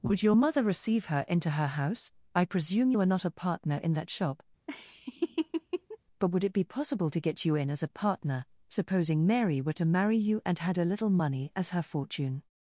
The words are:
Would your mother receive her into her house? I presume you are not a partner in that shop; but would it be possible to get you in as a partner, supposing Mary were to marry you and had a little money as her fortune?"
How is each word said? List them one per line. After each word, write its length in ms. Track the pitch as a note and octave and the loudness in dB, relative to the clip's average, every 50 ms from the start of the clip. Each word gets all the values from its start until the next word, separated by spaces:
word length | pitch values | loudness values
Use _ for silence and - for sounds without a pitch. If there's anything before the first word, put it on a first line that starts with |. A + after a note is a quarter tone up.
| - | 2
Would 200 | F3+ G3 F#3 G#3+ | 0 0 2 4
your 120 | G#3+ G#3+ | 6 6
mother 280 | A3+ C4+ D#4 D#4 D4 A#3+ | 6 6 4 2 2 2
receive 420 | G#3 F3+ - - A3 A3 A3+ - | 2 0 0 0 0 0 0 0
her 200 | - D#3 C#3+ - - | 0 -2 -2 0 2
into 220 | F3 F3 - E3+ | 0 0 2 0
her 160 | D3 D3+ D3+ | 0 0 0
house? 460 | C#3+ C#3 D3 C#3 D3 A#3 - - - _ - - - _ | 0 0 -2 -2 -2 -2 -4 -6 -10 _ -20 -20 -2 _
I 120 | F3 F3+ | 0 0
presume 480 | - - F3+ D3+ D#3+ F#3 A3 B3+ B3+ | 2 0 -2 -2 0 0 2 2 4
you 100 | B3+ G#3+ | 4 4
are 120 | F#3+ F#3 | 4 2
not 120 | F#3+ F3+ - | 2 2 0
a 60 | F3 | -4
partner 500 | - - - F#3 E3 - - D3+ C#3+ C#3+ | -6 -4 -4 -4 -4 -2 -2 -2 -2 0
in 120 | - E3 D#3+ | 0 0 0
that 160 | D#3 - - | 0 -2 -6
shop; 340 | - - F#3 C#3+ C3+ - - _ - _ _ - C4+ - - - - - - - - - E4+ - - - D#4+ _ - D#4+ _ _ - F#4 _ _ A4 _ _ _ _ _ | -4 -2 -2 -4 -4 -6 -14 _ -20 _ _ -14 -14 -14 -16 -20 -20 -14 -14 -14 -6 -6 -6 -4 -4 -6 -6 _ -6 -8 _ _ -8 -8 _ _ -20 _ _ _ _ _
but 80 | - | -2
would 160 | F3+ F3 F#3 F#3+ | 0 0 0 -2
it 100 | G3+ F#3+ | 0 0
be 100 | G3+ F3+ | 0 -2
possible 460 | _ - B3+ D4 - C#4+ G3+ F3 D3+ | _ -4 -6 -4 -4 -2 -2 -2 -2
to 100 | - E3+ | -2 -2
get 240 | - D#3+ - - - | -2 -2 -4 -2 -2
you 120 | D#3+ D3+ | 0 0
in 160 | D3+ C#3 C#3 | 0 0 -2
as 100 | D3 C#3+ | -2 -4
a 60 | E3 | -4
partner, 580 | D3+ _ - G#3 G#3 F#3+ - - C#3+ C3 B2+ C3 _ - _ _ | -6 _ -2 -2 -2 -2 -2 -4 -4 -4 -4 -6 _ -18 _ _
supposing 580 | _ - - F#3+ - F#3+ F#3 E3+ D#3 D#3+ D#3 D#3+ | _ -4 -4 -2 0 0 0 2 2 2 2 2
Mary 340 | F#3+ A3+ B3 A#3 F#3 D3 C3+ | 2 2 2 2 0 0 0
were 140 | C3+ D#3 D3+ | -2 -2 -2
to 120 | - E3+ | 0 2
marry 320 | E3 E3+ F#3 G3 G#3+ A3+ | 2 2 2 2 2 2
you 240 | A3+ G#3 G#3 G#3+ G#3+ _ | 2 2 0 -2 -2 _
and 140 | - F3+ - | -2 -2 -2
had 180 | E3 F3+ F3 | -2 -2 0
a 80 | F3+ E3+ | 0 0
little 240 | F3 G3 G3+ A3 G#3+ | 0 0 0 0 2
money 420 | F#3+ F3 D#3+ D3 C3+ C3 C3+ D3 _ | 2 2 2 0 -2 -4 -6 -6 _
as 140 | F#3+ F3+ - | -4 -4 -2
her 120 | F3+ F3 | -2 -4
fortune?" 640 | D#3+ - - D3 C3+ - - - C#3 C3+ C3 C#3 - _ _ _ | -4 -2 -4 -6 -4 -4 -4 -4 -2 -2 -4 -6 -10 _ _ _